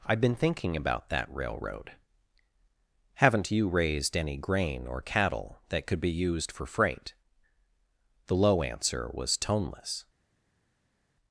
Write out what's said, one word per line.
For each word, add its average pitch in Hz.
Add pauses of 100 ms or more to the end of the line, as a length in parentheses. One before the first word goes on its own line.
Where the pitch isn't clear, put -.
I've 110
been 120
thinking 135
about 67
that 65
railroad. 55 (1200)
Haven't 113
you 107
raised 80
any 76
grain 69
or 62
cattle 92 (100)
that -
could 87
be 87
used 85
for -
freight?" - (1120)
The 92
low 95
answer 60
was -
toneless. - (1300)